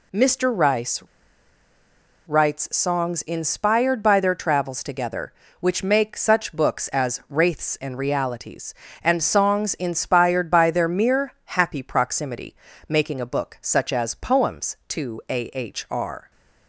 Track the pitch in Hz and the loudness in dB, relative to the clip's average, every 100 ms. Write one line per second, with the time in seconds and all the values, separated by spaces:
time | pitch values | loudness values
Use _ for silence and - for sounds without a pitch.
0 | _ 196 254 - 254 214 147 127 120 - | _ 2 2 4 -2 2 2 2 -4 -8
1 | - _ _ _ _ _ _ _ _ _ | -10 _ _ _ _ _ _ _ _ _
2 | _ _ - 151 151 147 - - 180 175 | _ _ 0 2 2 0 -4 -2 0 0
3 | 170 170 - 165 160 - 208 226 262 254 | 0 -4 -4 -4 -4 -2 0 2 2 2
4 | 214 196 185 180 170 147 139 127 - 131 | 4 4 4 0 0 0 0 -6 -8 -6
5 | 120 98 73 _ _ _ 180 - 190 214 | -4 -4 -8 _ _ _ -2 -2 0 2
6 | 214 - - 214 - 156 143 - - 135 | 2 -2 2 2 0 0 0 0 -4 -2
7 | 127 - _ 147 175 160 - - 139 127 | -2 -4 _ 0 0 0 -8 -8 -8 -6
8 | 139 143 131 120 - - - - - - | -2 -2 -2 -6 -12 -14 -16 -16 -20 -4
9 | 165 170 160 202 202 208 208 - 180 170 | -2 0 2 2 4 2 -2 -2 -4 -4
10 | - 175 175 180 170 170 165 170 165 180 | 2 4 4 2 2 4 4 2 0 2
11 | 233 262 277 _ - - 175 143 - 135 | 2 0 -2 _ -6 -2 0 -2 -2 0
12 | 123 - 143 120 62 _ - - - 156 | 0 -2 -6 -8 -12 _ -20 -20 0 0
13 | 151 135 123 131 - - - - - 127 | 0 -4 -2 -4 -4 -10 0 0 2 -2
14 | 117 - - 269 165 76 - - _ - | -2 -6 0 2 2 -2 -10 -10 _ -6
15 | 131 113 - 131 117 131 113 - - 123 | -6 -8 -4 -4 -4 -6 -8 -10 -6 -4
16 | 104 - _ _ _ _ | -4 -8 _ _ _ _